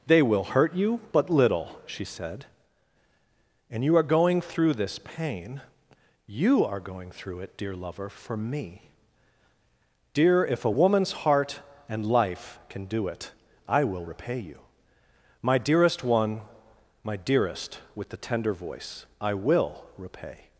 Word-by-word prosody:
"They 165 0 +8
will 105 -8 +3
hurt 150 - +3
you 210 +6 0
but - - +3
little," 135 -8 +3
she - - -8
said; - - -10 1.2
"and 110 - -5
you 160 +4 +4
are 160 -1 +5
going 175 +2 +4
through 165 -2 +1
this 105 -5 -4
pain, 135 - -8 0.6
you 195 - +3
are 100 0 -5
going 90 -1 -12
through 90 0 -11
it, 95 - -13
dear 100 -2 -6
lover, 90 +2 -9
for 115 +2 -9
me... 115 -3 -7 1.3
Dear, 180 +4 +6
if 120 -2 -3
a - - +3
woman's 190 +5 +4
heart 140 -5 +1 0.3
and 110 -1 -5
life 115 0 0
can 95 0 -11
do 110 -2 -3
it, - - -10 0.3
I - - +3
will 90 -3 -5
repay 120 +10 -8
you. 75 - -12 0.8
My 130 +2 +4
dearest 170 +3 +3
one, 110 -2 +1 0.6
my 105 -1 -5
dearest 130 +8 -1 0.2
with - - -9
the - - -10
tender 115 -3 -2
voice, 90 -1 -11
I 105 0 -1
will 95 - +1
repay." 90 -1 -15
120 Hz, 145 wpm, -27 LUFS, 100-160 Hz, 1.3 s, They